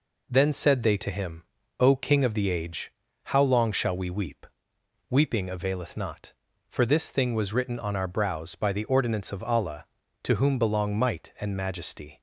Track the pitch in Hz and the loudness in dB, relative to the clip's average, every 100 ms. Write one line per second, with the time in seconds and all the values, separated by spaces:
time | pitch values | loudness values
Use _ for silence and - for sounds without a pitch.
0 | _ _ _ 123 147 147 147 131 113 104 | _ _ _ 2 4 4 2 4 2 2
1 | - 90 90 80 _ _ _ - 127 135 | -2 -4 -6 -8 _ _ _ 2 4 4
2 | - 143 131 107 98 87 82 85 - _ | 2 2 2 2 0 0 -4 -8 -12 _
3 | _ _ - 139 139 127 113 101 101 92 | _ _ 0 2 4 4 2 0 -2 -2
4 | 90 92 85 - - _ _ _ _ _ | -4 -4 -6 -8 -20 _ _ _ _ _
5 | _ 131 156 110 92 92 95 92 87 - | _ 0 2 0 -2 -4 -2 -4 -6 -6
6 | 92 76 - _ _ _ _ - 117 156 | -6 -8 -18 _ _ _ _ -2 2 2
7 | - - 127 113 101 110 127 120 107 101 | 0 0 0 0 0 -2 -4 -4 -2 -2
8 | 92 98 101 80 82 - 104 98 107 135 | -2 -2 -2 -2 -6 -4 -2 -2 0 0
9 | 123 107 - 95 117 117 87 76 - _ | 0 -2 -4 -6 -2 0 -2 -8 -14 _
10 | _ _ - 101 139 131 110 104 104 104 | _ _ -2 2 2 2 2 2 0 0
11 | 127 87 - - 104 98 95 92 - - | 0 -2 -10 -8 -4 -2 -4 -4 -6 -8
12 | 76 - | -12 -14